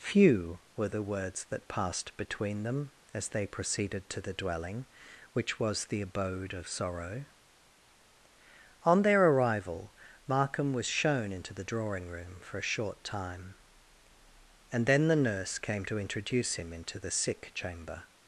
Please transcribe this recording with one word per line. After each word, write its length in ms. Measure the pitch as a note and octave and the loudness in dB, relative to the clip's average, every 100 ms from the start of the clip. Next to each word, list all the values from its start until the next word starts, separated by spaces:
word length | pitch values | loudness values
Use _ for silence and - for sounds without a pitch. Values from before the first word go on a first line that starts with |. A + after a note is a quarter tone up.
Few 580 | - G3+ G3 G#2 E2+ F2 - | 4 8 8 8 0 -10 -10
were 140 | - G#2 | -4 -2
the 140 | G#2+ | -2
words 420 | G2+ G2+ F#2+ - - | -2 -2 -2 -6 -8
that 180 | G#2+ - | -8 -4
passed 480 | - F#2 - - - | -2 -2 -2 -8 -8
between 460 | G#2 - G#2 G#2 | -8 -4 -2 -2
them 280 | A2 C3+ C#3+ - - | -2 -4 -6 -14 -10
as 160 | G#2+ - | -6 -4
they 160 | A2 | -4
proceeded 640 | G2 - F#2+ - G2+ G2+ - | -4 -4 -4 -2 -2 -4 -6
to 120 | - | -8
the 140 | G2 | -6
dwelling 540 | F#2 F#2+ E2 F2 A2 C3 - - - - | -4 -4 -4 -4 -8 -10 -18 -20 -20 -4
which 260 | B2 - - | -2 -2 -2
was 280 | A2+ G#2 - | 0 -2 -2
the 140 | G#2+ | -4
abode 540 | G2 G2+ F#2+ F#2 F#2+ | -2 -2 -2 -2 -6
of 140 | F#2 E2 | -8 -8
sorrow. 580 | - F#2 F2 E2+ A#2 C#3+ - _ _ _ _ _ _ - _ - - - - - - | -4 -4 -4 -6 -8 -12 -20 _ _ _ _ _ _ -20 _ -20 -20 -20 -20 -20 0
On 180 | - F#3 | 6 6
their 200 | G#3 G3+ | 8 8
arrival 680 | F3 C3+ B2 G#2+ F#2 E2+ G2 - - - - | 8 8 6 2 -2 -8 -10 -18 -20 -16 0
Markham 460 | C3 C#3 - C#3+ | 2 2 0 0
was 140 | C3 - | 0 -2
shown 440 | - D#3 C#3 G#2 | 0 2 2 -2
into 220 | F#2 - | -6 -8
the 120 | F#2+ | -10
drawing 440 | F#2 A2+ G#2+ G2 F2 | -4 -2 -2 -4 -6
room 300 | E2+ F2 F2+ | -10 -12 -14
for 160 | - G2 | -10 -6
a 140 | - | -4
short 340 | - G#2 - | -2 -4 -6
time; 520 | - G#2 F2+ F2+ F#2 - - - - - - - - - - - - | -8 -6 -6 -8 -14 -16 -20 -20 -20 -20 -20 -20 -20 -20 -20 -20 -6
and 160 | B2 A#2 | 0 4
then 220 | C#3 D#3+ | 6 6
the 80 | D#3 | 4
nurse 420 | B2+ G2 F#2 - | 4 0 -4 -6
came 260 | - G#2 F#2+ | -4 -4 -2
to 120 | G#2+ | -4
introduce 560 | G2 A2 G2+ B2+ A#2+ | -4 -6 0 0 0
him 180 | - E2 | -6 -8
into 280 | E2 E2 G#2 | -10 -10 -8
the 100 | F#2 | -4
sick 400 | - - - - | -2 -2 -4 -8
chamber. 520 | - G#2+ E2+ D#2+ D#2 - _ | -8 -8 -8 -10 -12 -14 _